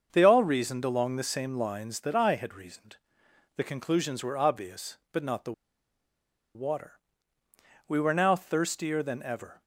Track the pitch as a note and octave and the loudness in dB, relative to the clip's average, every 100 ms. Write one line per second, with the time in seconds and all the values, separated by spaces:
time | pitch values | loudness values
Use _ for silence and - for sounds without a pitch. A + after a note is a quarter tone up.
0 | _ F3 F#3 A#3+ F#3+ C3 A2+ B2+ C3 B2 | _ 8 8 8 4 0 -2 -4 -2 0
1 | B2 B2+ - C#3 C3 B2+ A2 G2+ A2+ A2+ | 0 -2 -4 -6 -4 -4 -4 -4 -10 -8
2 | D3 A3+ A3 D3 B2 F#2+ F2+ - - - | -2 0 2 0 -6 -12 -20 -20 -20 -20
3 | _ _ _ _ _ - - C#3 - E3 | _ _ _ _ _ -8 -6 -6 0 0
4 | D3+ B2+ B2 C3+ D3 B2+ F#2 F#2+ - - | 0 -6 -6 2 0 0 -12 -12 -16 -16
5 | _ E3 C#3+ A#2 - A2+ _ _ _ _ | _ -6 -4 -6 -6 -12 _ _ _ _
6 | _ _ _ _ _ A2+ C3+ D3+ - _ | _ _ _ _ _ -10 -6 -6 -8 _
7 | _ _ _ _ _ _ _ - _ D3+ | _ _ _ _ _ _ _ -20 _ 0
8 | D3+ D#3+ F#3+ F#3 - D#3+ E3+ - D#3+ D#3 | 2 4 4 2 0 -2 -2 -4 -4 -2
9 | C#3 B2 C#3 A#2 G2 - | -4 -6 -6 -8 -10 -18